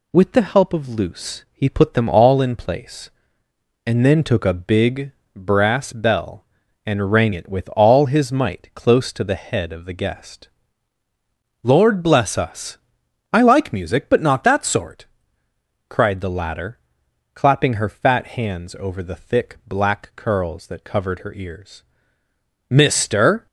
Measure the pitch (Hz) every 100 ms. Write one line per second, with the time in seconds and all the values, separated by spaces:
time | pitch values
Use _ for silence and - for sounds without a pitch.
0 | _ 165 185 262 190 202 185 170 135 110
1 | 90 - - - _ _ 135 - 156 -
2 | 117 104 120 135 127 117 - 87 - -
3 | - _ _ _ _ _ _ _ - 120
4 | 131 156 - 117 98 90 87 107 120 131
5 | 139 _ _ 104 95 101 104 127 - 117
6 | 110 95 82 92 _ _ _ _ - 101
7 | 98 110 113 87 - 92 - - 107 131
8 | 143 151 127 131 117 - - - - 123
9 | - - 98 95 - 110 85 82 87 90
10 | 98 87 - - _ _ _ _ _ _
11 | _ _ _ _ _ _ 113 147 220 202
12 | 170 139 101 - 85 - - - _ _
13 | _ _ _ 202 247 277 - 101 82 120
14 | - 262 151 131 233 294 - 233 85 -
15 | - _ _ _ _ _ _ _ _ -
16 | 113 95 92 90 82 85 90 - _ _
17 | _ _ _ - 143 135 139 107 104 _
18 | 131 123 - - 107 90 87 - 95 90
19 | 90 87 _ 120 - - _ 95 101 101
20 | - - 117 98 87 82 - 85 - 104
21 | 95 90 104 101 92 80 - - _ _
22 | _ _ _ _ _ _ _ 127 147 -
23 | - 101 127 220 _